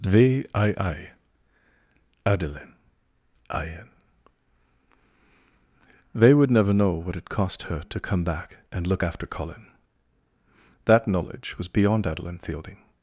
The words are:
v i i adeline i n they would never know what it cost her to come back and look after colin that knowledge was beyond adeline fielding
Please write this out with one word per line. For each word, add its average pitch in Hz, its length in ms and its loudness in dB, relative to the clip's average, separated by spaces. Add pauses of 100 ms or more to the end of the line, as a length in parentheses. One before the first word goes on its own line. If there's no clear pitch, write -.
v 123 400 4 (120)
i 104 240 2
i 87 320 -6 (1120)
adeline 87 480 -2 (760)
i - 160 -4
n 85 220 -14 (2250)
they 117 180 8
would 143 160 6
never 107 240 4
know 101 200 4
what 85 220 -6
it 78 140 -12
cost - 400 -2
her 78 140 -6
to - 160 -10
come 90 240 -2
back 82 340 -6 (140)
and 87 160 -4
look 92 180 0
after 85 240 -6
colin 82 400 -12 (1160)
that 113 240 4
knowledge - 480 -4
was 87 100 -8
beyond 101 400 0
adeline 85 320 -8
fielding - 400 -10 (240)